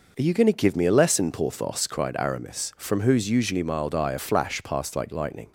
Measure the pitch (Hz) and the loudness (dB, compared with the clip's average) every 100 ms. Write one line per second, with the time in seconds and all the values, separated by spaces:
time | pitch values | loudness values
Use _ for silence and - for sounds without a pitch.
0 | _ - 147 175 226 - 98 87 87 117 | _ -2 0 4 4 4 2 4 4 6
1 | 170 - 85 - 71 - 50 - - - | 4 2 0 0 -4 -2 -6 -4 -6 -2
2 | 65 - 69 64 60 - - _ - 101 | -4 -2 -2 -4 -8 -8 -10 _ -2 2
3 | 113 131 98 123 104 92 82 80 76 80 | 4 2 2 0 0 -2 -2 -2 -2 0
4 | 73 65 - 98 69 - - 69 67 - | -2 -2 0 0 0 -8 -4 -6 -4 -6
5 | 60 78 71 - 55 | -6 -6 -6 -8 -16